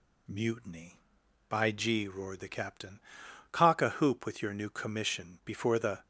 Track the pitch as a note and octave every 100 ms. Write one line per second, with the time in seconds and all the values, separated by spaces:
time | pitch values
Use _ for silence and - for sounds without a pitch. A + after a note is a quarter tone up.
0 | _ _ - G2+ A2+ A#2 G2+ E2 E2+ -
1 | _ _ _ _ _ G#2+ A2 G#2 A2 A2
2 | G2+ F#2+ F#2+ F#2+ F#2+ - G2 _ G2 G2+
3 | - - - - - - E3+ D#3+ B2 -
4 | D3 A#2 - - G#2+ G2+ G#2 - A2+ G#2+
5 | G#2+ - E2+ F2+ - G#2 A#2+ A2+ A2+ F#2+